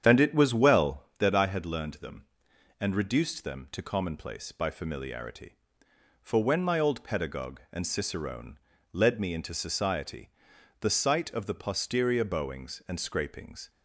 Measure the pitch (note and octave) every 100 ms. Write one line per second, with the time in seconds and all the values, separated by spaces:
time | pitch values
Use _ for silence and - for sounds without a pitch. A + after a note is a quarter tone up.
0 | A2+ B2 D3 D3+ C#3 A#2 C#3 A2 D2 C#2
1 | _ _ G2+ G2 F#2+ G2 E2+ E2 D#2 D2
2 | C2 - _ _ _ _ _ _ G2+ G2
3 | G2+ C3 D#3+ - - C2+ C2+ - - G2
4 | F2+ D2+ - G#1+ - - D#2+ - E2 C#2+
5 | C2+ A#1+ A#1 - - _ _ _ _ _
6 | _ _ - A2+ A2 D#3+ F3+ E3+ D3+ C#3
7 | - G2+ D#2+ C#2 C2 C2+ - F2 F2 -
8 | - E2+ C#2+ A#1+ A#1+ - _ _ _ F2
9 | A2+ A2+ F#2+ E2 - E2 E2 - G2 F2
10 | C2+ A1+ - _ _ - _ _ G#2+ -
11 | C#3 D#3 E3+ A#2 G2 G2 - F#2+ - B2
12 | B2 B2 G#2+ E2+ C#2 C2 C2 - - F2
13 | - E2+ D2 - - - - _